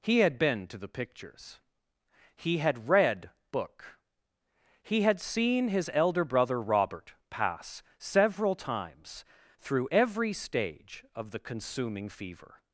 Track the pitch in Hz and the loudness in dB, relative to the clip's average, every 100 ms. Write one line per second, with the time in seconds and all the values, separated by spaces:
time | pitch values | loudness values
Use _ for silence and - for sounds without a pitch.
0 | - 233 185 123 156 113 90 101 98 - | 4 4 4 4 0 0 -6 -10 -10 -8
1 | 120 - 90 - - - _ _ _ _ | -10 -10 -18 -18 -20 -20 _ _ _ _
2 | _ _ _ _ 170 170 151 123 110 190 | _ _ _ _ -2 2 0 0 2 4
3 | 151 98 - _ _ 127 95 _ - - | 4 0 -10 _ _ -4 -4 _ -20 -20
4 | _ _ _ _ _ _ _ _ - 220 | _ _ _ _ _ _ _ _ -2 2
5 | 208 190 - 226 233 247 247 190 165 143 | 2 2 -2 -2 0 2 0 -2 0 2
6 | 175 175 156 127 123 123 107 107 95 85 | 2 2 2 2 2 0 2 4 2 -2
7 | - _ _ - 101 85 - - _ _ | -16 _ _ -2 -2 -2 -12 -18 _ _
8 | - 196 214 190 208 185 - 113 87 67 | 2 4 4 2 -2 -2 -4 -4 -4 -10
9 | - - - _ _ _ - 135 127 196 | -20 -20 -20 _ _ _ -2 -2 2 2
10 | 240 208 226 196 - 127 98 76 - - | 2 0 -4 -4 -4 -2 -4 -6 -20 -20
11 | _ - 110 107 - 113 - - 120 101 | _ -12 -10 -10 -8 -10 -8 -6 -4 -6
12 | 101 - 95 85 - - _ | -10 -10 -12 -12 -20 -20 _